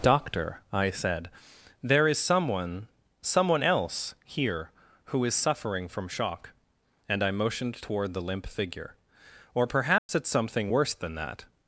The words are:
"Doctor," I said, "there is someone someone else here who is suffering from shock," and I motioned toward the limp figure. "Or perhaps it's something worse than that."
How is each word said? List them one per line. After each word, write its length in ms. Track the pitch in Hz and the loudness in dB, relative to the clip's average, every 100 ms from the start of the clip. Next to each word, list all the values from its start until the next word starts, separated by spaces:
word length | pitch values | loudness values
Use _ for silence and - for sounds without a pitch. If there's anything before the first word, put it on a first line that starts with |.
"Doctor," 580 | 123 143 - 90 80 - _ | 6 6 2 -4 -4 -8 _
I 160 | 98 98 | 0 0
said, 400 | - 95 82 85 - - - - _ | 0 -2 -2 -6 -16 -20 -20 -20 _
"there 240 | 120 143 156 | 2 4 4
is 100 | 147 | 2
someone 720 | - 180 156 95 87 90 110 _ _ _ | 2 2 2 0 -2 -6 -12 _ _ _
someone 400 | - 185 185 156 | 0 2 4 4
else 540 | 147 160 85 - - - | 4 2 0 -6 -10 -12
here 460 | _ - 127 87 - _ _ _ - | _ -2 0 0 -6 _ _ _ -4
who 100 | 135 | 0
is 120 | 120 | 0
suffering 520 | - 156 147 110 95 90 | 2 0 0 -2 -4 -4
from 200 | - 92 | -6 -6
shock," 460 | - 110 85 - _ _ _ _ _ - | -4 -4 -6 -14 _ _ _ _ _ -4
and 140 | 101 | 0
I 80 | 101 | 2
motioned 500 | 98 113 - 123 113 | 2 0 0 -6 -6
toward 360 | - 104 101 | -4 -2 -2
the 120 | 92 87 | -4 -4
limp 200 | 95 - | -4 -6
figure. 480 | - 92 82 - - _ _ - - - | -4 -4 -6 -12 -16 _ _ -20 -20 -6
"Or 140 | 123 123 | 0 2
perhaps 480 | 139 127 190 - | 0 2 0 2
it's 120 | 160 - | -4 0
something 460 | 127 110 120 101 | 0 0 -2 0
worse 240 | 123 147 | 0 0
than 220 | - 85 80 | -4 -8 -6
that." 300 | 73 - - _ | -8 -10 -18 _